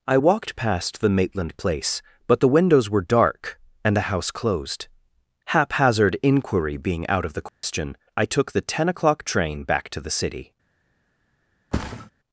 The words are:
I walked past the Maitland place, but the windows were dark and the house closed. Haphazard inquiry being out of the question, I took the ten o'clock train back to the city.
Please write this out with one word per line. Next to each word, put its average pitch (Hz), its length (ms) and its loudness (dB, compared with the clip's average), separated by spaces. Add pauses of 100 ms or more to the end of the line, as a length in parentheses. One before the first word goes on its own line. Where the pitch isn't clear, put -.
I 131 100 4
walked 165 400 2
past 101 460 -4
the 107 80 2
Maitland 92 480 0
place, - 460 -4 (260)
but 123 100 4
the 135 160 4
windows 156 340 6
were 104 120 2
dark - 580 0 (240)
and 104 140 2
the 98 100 0
house 95 240 -2
closed. 87 560 -4 (600)
Haphazard 120 760 2
inquiry 101 540 0
being 82 320 -4
out 92 160 -2
of 78 80 -8
the - 80 -6
question, - 560 -8 (200)
I 110 80 0
took - 280 -2
the 98 80 0
ten 160 280 -4
o'clock 165 360 -2
train 76 400 -4
back - 240 -2
to - 120 -10
the - 100 -10
city. - 420 -6 (1800)